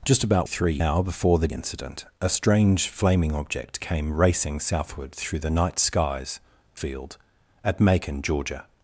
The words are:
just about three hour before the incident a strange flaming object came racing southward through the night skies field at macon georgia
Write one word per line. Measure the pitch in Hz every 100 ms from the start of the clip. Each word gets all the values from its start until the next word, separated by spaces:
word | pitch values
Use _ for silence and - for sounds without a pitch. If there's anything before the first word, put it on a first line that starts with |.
just | - 131
about | 110 98
three | 78 - 90 73
hour | 80 82
before | 92 85 92 85
the | 78
incident | - - - 65 - - _
a | 92
strange | - - 104 104 95 -
flaming | - 95 92 78
object | 76 71 - - -
came | - 82 76
racing | 76 92 85 76 76
southward | - 82 73 - 67
through | - - 82
the | 78
night | 80 87 -
skies | - 90 76 67 67 - _ _ _
field | - 76 67 67 - _ _ _ _
at | 104 90
macon | 101 92 - 71
georgia | 71 73 69 67 - _